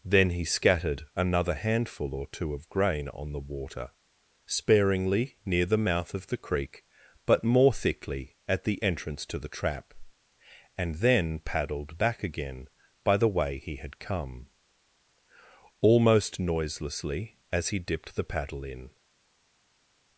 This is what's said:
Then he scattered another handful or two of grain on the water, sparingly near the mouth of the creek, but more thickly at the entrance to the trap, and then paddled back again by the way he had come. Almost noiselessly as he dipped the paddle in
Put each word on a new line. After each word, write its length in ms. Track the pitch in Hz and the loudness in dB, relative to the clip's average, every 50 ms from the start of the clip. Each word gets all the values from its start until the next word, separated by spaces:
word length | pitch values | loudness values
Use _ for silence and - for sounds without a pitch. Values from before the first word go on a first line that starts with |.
| _ | _
Then 280 | 92 98 98 95 92 | 6 6 6 6 6
he 140 | 87 87 85 | 2 -2 -2
scattered 580 | - - - - 104 92 82 82 80 71 69 80 _ _ | -2 -4 2 4 4 4 4 0 -2 -4 -4 -8 _ _
another 380 | 95 92 92 87 87 87 87 78 | -2 0 2 2 2 2 0 -2
handful 600 | 73 - 110 110 117 120 - - - 76 69 67 | -2 -2 -2 0 0 -2 -4 -6 -6 -6 -6 -4
or 140 | 67 69 | -6 -8
two 260 | - - - 87 78 73 | -8 -6 -6 -4 -4 -4
of 160 | 69 71 _ | -6 -10 _
grain 380 | - 95 98 98 80 73 71 67 | 0 0 2 2 0 -2 -4 -8
on 240 | - - 73 76 73 | -8 -10 -8 -8 -8
the 60 | 71 | -8
water, 520 | 69 71 71 69 67 67 - 62 62 - _ _ _ _ _ _ _ _ _ _ _ | -8 -8 -8 -8 -8 -8 -8 -10 -10 -10 _ _ _ _ _ _ _ _ _ _ _
sparingly 920 | - - - - - 110 104 101 98 95 92 95 95 98 107 127 139 _ _ _ | -8 -8 -4 4 4 6 6 6 4 2 2 2 2 2 0 0 -4 _ _ _
near 200 | 98 90 87 90 | 0 2 2 4
the 120 | 90 107 | 4 2
mouth 380 | 107 110 101 85 87 87 - - | 2 2 2 0 0 -2 -4 -8
of 120 | 95 - | -10 -6
the 100 | - 127 | -6 -8
creek, 480 | - - - 87 71 69 - - - _ _ _ _ - - _ _ _ | -8 -2 -2 -2 -2 -2 -4 -10 -20 _ _ _ _ -20 -20 _ _ _
but 180 | - 113 - - | 2 2 4 4
more 280 | 113 120 127 131 139 | 4 6 6 6 6
thickly 640 | 117 - - 92 76 _ - - 71 67 64 - _ _ _ | 4 4 0 0 0 _ -6 -6 -6 -6 -6 -10 _ _ _
at 160 | - 95 95 - | -2 -2 0 0
the 180 | 107 104 - | -2 -2 0
entrance 440 | 110 98 82 76 - 82 73 - - | 0 0 0 -2 -4 -8 -8 -8 -8
to 120 | - - 73 | -8 -8 -8
the 100 | 64 - | -8 -8
trap, 440 | - - - 82 73 67 - _ - - - - _ _ _ _ _ _ _ - - - - _ _ | -8 -4 -2 -2 -2 -4 -10 _ -14 -14 -14 -14 _ _ _ _ _ _ _ -20 -20 -20 -20 _ _
and 180 | - 90 85 78 | -4 -4 -4 -2
then 440 | 78 101 123 127 104 85 80 80 78 | 0 2 4 4 4 2 0 -4 -4
paddled 580 | _ - - 80 76 73 76 73 73 73 82 | _ -4 -2 -2 -2 -2 -4 -6 -6 -10 -4
back 260 | 82 101 117 113 - - | -2 -2 -2 -2 -4 -8
again 440 | 90 73 - 71 69 65 64 65 - _ _ _ _ _ _ _ | -8 -6 -6 -8 -8 -8 -12 -14 -18 _ _ _ _ _ _ _
by 120 | 104 101 | 2 2
the 140 | 101 117 110 | 4 2 2
way 300 | 98 87 76 71 69 67 | 2 0 0 0 -4 -6
he 160 | - 82 76 | -8 -10 -10
had 240 | 69 - 67 - _ | -8 -10 -14 -14 _
come. 480 | - - 98 87 71 65 64 62 62 - _ _ _ _ _ _ _ _ _ _ _ _ _ _ _ _ _ - - - - - - - _ _ | -8 -6 -4 -4 -4 -6 -10 -14 -16 -18 _ _ _ _ _ _ _ _ _ _ _ _ _ _ _ _ _ -20 -20 -20 -20 -20 -20 -20 _ _
Almost 580 | - 107 117 120 117 113 110 107 - - - - | 6 6 6 8 8 8 6 6 4 0 -6 -4
noiselessly 1000 | 92 85 82 80 80 78 - - 78 71 - - - 76 71 80 110 - _ _ _ _ | -2 0 0 0 -2 -4 -6 -6 -8 -8 -8 -6 -6 -4 -4 -6 -6 -10 _ _ _ _
as 180 | - 87 85 - | -4 -2 -2 -2
he 100 | 107 95 | -4 -4
dipped 360 | 87 - 82 78 - - - | -2 -4 -4 -4 -6 -6 -6
the 100 | - 90 | -6 -6
paddle 380 | - - 82 71 - - 69 69 | -4 -4 -6 -4 -4 -8 -10 -8
in 280 | 67 64 64 64 65 _ _ _ _ _ _ _ _ _ _ _ _ _ _ _ _ _ _ _ _ _ _ _ _ _ | -10 -10 -12 -14 -16 _ _ _ _ _ _ _ _ _ _ _ _ _ _ _ _ _ _ _ _ _ _ _ _ _